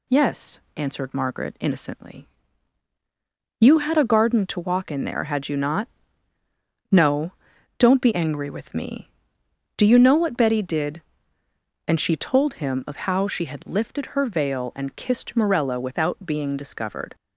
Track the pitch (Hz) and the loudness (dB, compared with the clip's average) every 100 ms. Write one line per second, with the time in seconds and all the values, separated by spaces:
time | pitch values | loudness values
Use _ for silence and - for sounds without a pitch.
0 | _ 269 233 - - - _ - 143 - | _ 2 2 -2 -16 -18 _ -6 -6 -4
1 | 135 135 131 - - - - - - - | -6 -4 -4 -4 -8 -4 -4 -4 -10 -12
2 | - - 151 _ _ _ _ _ _ _ | -14 -18 -20 _ _ _ _ _ _ _
3 | _ _ _ _ _ _ 233 311 294 330 | _ _ _ _ _ _ 6 6 4 0
4 | 247 214 226 226 190 - 175 180 - 139 | 2 2 4 0 -2 -6 -4 -4 -4 -6
5 | - 71 143 147 143 143 143 165 226 _ | -4 -6 -4 -4 -4 -2 -2 -2 -6 _
6 | _ _ _ _ _ _ _ _ _ 185 | _ _ _ _ _ _ _ _ _ 4
7 | 151 147 170 _ _ _ _ _ 233 262 | 4 2 -4 _ _ _ _ _ 6 6
8 | 247 185 160 147 143 147 - - - - | 4 2 -2 -2 -6 -10 -8 -8 -6 -10
9 | - _ _ _ _ _ _ - 208 247 | -14 _ _ _ _ _ _ 0 6 8
10 | 247 302 339 240 226 220 185 156 147 156 | 8 6 0 2 2 2 0 -2 -2 -6
11 | _ _ _ _ _ _ _ _ - 165 | _ _ _ _ _ _ _ _ -2 0
12 | - 160 - 262 285 - 139 131 - - | 0 -2 2 2 2 -2 -4 -2 -6 -8
13 | - 185 196 - 151 139 - 170 226 - | -2 -2 -2 -4 -8 -8 -6 -4 -4 -6
14 | 269 277 262 165 139 135 123 - 139 - | -4 -4 -2 -2 -2 -2 -6 -6 -8 -8
15 | - 247 - 226 208 180 135 127 127 147 | -4 -4 -2 -2 2 2 0 -4 -4 -2
16 | 160 - 165 151 143 139 147 - 110 67 | -2 -4 -6 -4 -2 -4 -8 -8 -8 -8
17 | - - _ | -12 -14 _